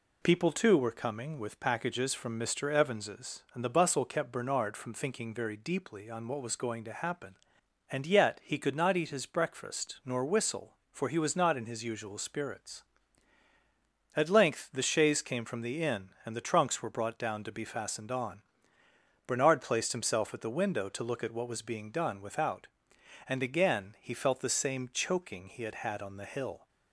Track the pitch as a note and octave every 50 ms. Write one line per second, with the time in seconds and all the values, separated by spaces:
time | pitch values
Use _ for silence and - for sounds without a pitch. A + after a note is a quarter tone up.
0 | _ _ _ _ _ - F3 F3 F3 E3+ - - - A3+ G3 D3 B2 A2+ - -
1 | - A#2+ G#2+ A2 B2+ D3+ D#3+ C3+ G#2+ G#2 - _ - C3+ A#2+ A2 - B2 - A#2+
2 | C3 C3+ - - - B2 A2+ A2+ A#2 - - - C#3+ C#3+ D3+ D3 D3 C3 A#2 G#2+
3 | G2+ G#2 G2 - B2+ - - - _ _ - B2 A#2+ B2 B2 E3 F3+ E3+ - D3+
4 | B2+ - - D#3 C#3 B2+ A#2+ B2 A#2+ C3 C#3 C3 A2 G#2 G#2+ - - A#2+ A2 -
5 | - C#3 A#2+ - A#2 A2+ G#2+ A#2+ A#2 A2 G#2+ G#2 A2 D#3+ F3 F#3 F3+ - - G2
6 | G#2 A2+ A#2 A2+ A#2 A2+ C#3 D3 B2+ A2+ - - - A#2+ A#2 A#2 G#2+ A2+ G#2 -
7 | - E3+ F3+ _ - F#2+ F#2+ _ _ _ _ _ _ _ _ _ _ _ - C3+
8 | C3+ D#3+ G3 G3+ D#3 A2+ - - - - D3+ C#3 - C#3+ C3+ D3+ E3+ F#3 F#3+ F3+
9 | D#3+ - C#3+ C3+ - - - F3 E3 - - - - - - - - - - -
10 | _ C3 B2+ B2+ C3 D3 F#3+ A3 - - - G2 F#2+ - _ _ _ _ _ -
11 | C#3+ A#2+ C#3 E3 D#3 D3 - F3+ F3+ E3+ D#3 B2+ A2+ A2 A#2 A2 A2+ A#2 A2 G2+
12 | G#2+ G2 G2+ G#2 - - - D3 C#3+ C3 G2 - _ - - - _ _ _ _
13 | _ _ _ _ _ _ _ _ _ _ _ _ _ _ _ _ _ _ _ _
14 | _ _ _ D3+ D#3 D#3+ F#3+ A3 G3+ D#3 - - - - - C#3 B2+ - - E3
15 | D#3 D3+ D3 - - - C3+ A#2+ A#2 - - A#2 A#2 A#2 C3 D#3+ E3 D3+ A#2+ G2
16 | F#2+ F#2+ - _ - A#2 A2+ A#2 - - - F3 D3 A#2+ - - - A2 - A#2+
17 | A2+ A2+ A2+ _ A#2+ A2+ G#2+ G#2+ G#2 A2 G2+ A2+ A2 - - A#2 G#2+ G2+ - -
18 | G#2+ G#2+ B2+ B2+ A#2+ G#2 - G#2 _ _ _ _ _ _ _ _ _ _ _ _
19 | _ _ _ _ _ - B2+ A#2+ C3+ D#3 D#3+ C#3+ - - B2 A2+ A2 - - A#2+
20 | G#2 - A#2+ A2+ G#2 - - G#2+ - A2+ A#2 D#3+ G3 G3+ D#3+ G#2+ G2 G2 - -
21 | A#2 A#2 A#2+ - - A2+ A2+ A2+ A#2+ A#2+ A#2 G#2+ - - A#2 G#2+ G#2+ G#2+ A2+ E3
22 | E3+ C3+ G2+ G2 G2 G2+ - - D#3 C3+ F#2+ - - - _ _ _ _ _ _
23 | _ - - - - - C3+ C3 C3 B2 C3+ E3 F#3 F3+ B2+ G#2 F#2+ G2 A2 _
24 | _ - A#2+ - - C#3 B2+ - - B2 - - - C#3 C3+ C3 B2+ B2 - -
25 | - - F#3 F3+ F3+ - G#2 F2+ F#2 G2 - - A#2 A2 - - - A2 G#2 G#2
26 | G#2 G2 G2 G2 G2+ - - C#3 C3+ G#2+ - - - _ _ _ _ _